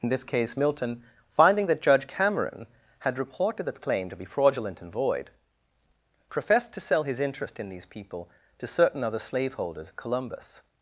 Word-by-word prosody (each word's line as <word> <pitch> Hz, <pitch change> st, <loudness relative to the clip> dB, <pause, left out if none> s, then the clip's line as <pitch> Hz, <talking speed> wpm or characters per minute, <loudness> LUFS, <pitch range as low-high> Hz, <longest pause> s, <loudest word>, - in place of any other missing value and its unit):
In 120 Hz, -, 0 dB
this 130 Hz, +1 st, 0 dB
case, 120 Hz, +1 st, -2 dB
Milton, 135 Hz, -5 st, -1 dB, 0.3 s
finding 195 Hz, +6 st, +7 dB
that 160 Hz, -, +2 dB
Judge 135 Hz, -1 st, +5 dB
Cameron 195 Hz, -, 0 dB, 0.3 s
had 130 Hz, -2 st, -2 dB
reported 135 Hz, -2 st, -3 dB
the -, -, -2 dB
claim 95 Hz, -1 st, -3 dB
to -, -, -11 dB
be 95 Hz, -, -12 dB
fraudulent 120 Hz, -, +1 dB
and 85 Hz, -1 st, -14 dB
void, -, -, -2 dB, 1.0 s
professed -, -, +2 dB
to -, -, -7 dB
sell 155 Hz, -, +2 dB
his 135 Hz, -2 st, -4 dB
interest 140 Hz, 0 st, -4 dB
in 100 Hz, -, -7 dB
these 90 Hz, -1 st, -13 dB
people 100 Hz, -4 st, -13 dB, 0.3 s
to -, -, -8 dB
certain 145 Hz, -6 st, +3 dB
other 110 Hz, -1 st, -2 dB
slaveholders, 130 Hz, -12 st, -5 dB
Columbus. 125 Hz, +1 st, -6 dB
130 Hz, 165 wpm, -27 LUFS, 110-140 Hz, 1.0 s, finding